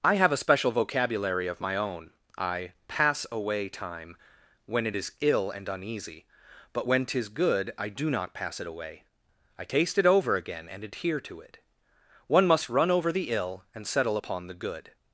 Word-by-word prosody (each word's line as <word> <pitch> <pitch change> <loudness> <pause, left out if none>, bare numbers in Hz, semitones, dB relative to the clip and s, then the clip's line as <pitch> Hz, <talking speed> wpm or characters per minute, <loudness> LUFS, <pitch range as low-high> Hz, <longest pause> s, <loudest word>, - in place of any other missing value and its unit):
I - - +6
have 185 -2 +6
a 140 - +2
special 135 -1 +4
vocabulary 110 -8 0
of 90 -1 -5
my 95 +1 -1
own; 90 -5 -4 0.2
I 90 0 -4
"pass 150 -1 +2
away 105 -3 -2
time," 85 -2 -10 0.5
when 115 +1 0
it 105 -2 -2
is 100 - -3
ill 150 -9 +2
and 100 -1 -10
uneasy, 95 +1 -7 0.5
but - - -3
when 130 +1 +3
'tis 120 -4 -2
good 105 - +1
I 105 - -3
do 145 +10 -2
not 130 - -3
pass - - -5
it - - -7
away: - - -11 0.5
"I - - -9
taste 175 +4 +1
it 195 - +5
over 185 +1 +6
again 80 0 -6
and 95 +3 -11
adhere 150 - -3
to - - -13
it"; - - -23 0.6
one 190 - +7
must 160 -5 +4
run 140 +9 +4
over 175 -2 +3
the 185 -7 -2
ill 95 -4 -2
and 110 -2 -11
settle 115 -2 +2
upon 90 -4 -5
the 95 - -10
good. 90 - -8
110 Hz, 190 wpm, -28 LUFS, 95-145 Hz, 0.6 s, one